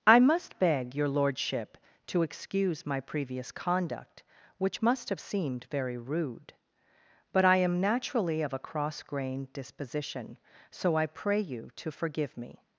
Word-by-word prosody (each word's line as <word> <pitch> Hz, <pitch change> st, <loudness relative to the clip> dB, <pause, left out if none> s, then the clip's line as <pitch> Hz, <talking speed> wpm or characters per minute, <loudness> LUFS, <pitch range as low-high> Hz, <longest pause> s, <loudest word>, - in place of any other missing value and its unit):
I 225 Hz, +2 st, +13 dB
must 310 Hz, +8 st, +5 dB
beg 140 Hz, -8 st, +2 dB
your 145 Hz, 0 st, +2 dB
lordship 140 Hz, -1 st, 0 dB, 0.3 s
to 175 Hz, -, +2 dB
excuse 180 Hz, +1 st, -1 dB
my 140 Hz, -2 st, -1 dB
previous 130 Hz, -2 st, -5 dB
conduct, 180 Hz, -1 st, -2 dB, 0.3 s
which 190 Hz, 0 st, -1 dB
must 240 Hz, +2 st, +3 dB
have 195 Hz, -, -2 dB
seemed 140 Hz, -11 st, -3 dB
very 130 Hz, -3 st, -2 dB
rude; 135 Hz, +1 st, -4 dB, 0.8 s
but 190 Hz, 0 st, +5 dB
I 185 Hz, 0 st, +9 dB
am 180 Hz, 0 st, +3 dB
naturally 205 Hz, -, +1 dB
of 145 Hz, -3 st, -2 dB
a 135 Hz, -, -2 dB
cross 150 Hz, +1 st, -4 dB
grained 135 Hz, -2 st, -4 dB
disposition, 140 Hz, +1 st, -6 dB, 0.3 s
so 175 Hz, -3 st, +1 dB
I 155 Hz, 0 st, +4 dB
pray 205 Hz, +7 st, 0 dB
you 130 Hz, -, -5 dB
to 160 Hz, -, -6 dB
forgive 150 Hz, -4 st, -3 dB
me." 120 Hz, -, -10 dB
155 Hz, 150 wpm, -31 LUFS, 135-185 Hz, 0.8 s, I